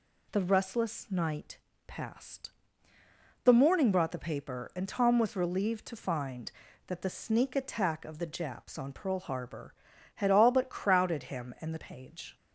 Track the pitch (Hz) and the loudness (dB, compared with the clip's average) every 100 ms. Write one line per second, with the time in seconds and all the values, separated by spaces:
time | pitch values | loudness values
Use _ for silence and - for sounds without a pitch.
0 | _ _ _ 208 180 190 196 240 226 - | _ _ _ -2 2 2 2 -2 -2 -6
1 | - 185 160 151 - - _ _ - - | -4 -2 0 -2 -8 -20 _ _ -12 -8
2 | 120 - - - - _ _ _ _ _ | -8 -10 -18 -18 -20 _ _ _ _ _
3 | _ _ _ _ - 240 285 359 254 180 | _ _ _ _ 6 8 6 6 4 4
4 | 160 160 170 147 - 123 117 180 190 - | 2 -2 -4 -4 -4 -8 -6 -6 -6 2
5 | 240 240 220 190 175 185 208 226 - 226 | 4 4 2 0 0 0 -2 -4 -8 -8
6 | - 160 135 123 117 - - _ _ 180 | -4 -2 -4 -8 -12 -16 -20 _ _ -4
7 | 185 - - 220 269 277 262 - 180 156 | -4 -6 0 2 2 0 -4 -2 -2 -2
8 | - 156 165 - 151 120 - - 139 135 | -10 -8 -8 -4 -6 -6 -12 -10 -10 -8
9 | 196 190 - 127 123 113 - _ _ - | -6 -4 -4 -6 -6 -12 -14 _ _ -20
10 | - - 202 196 240 254 254 - - 185 | -20 -2 4 8 8 6 0 -4 4 4
11 | 180 156 - 131 120 - 160 160 - 127 | 4 -2 -4 -8 -8 -8 -8 -8 -10 -14
12 | 131 170 - _ _ | -14 -16 -16 _ _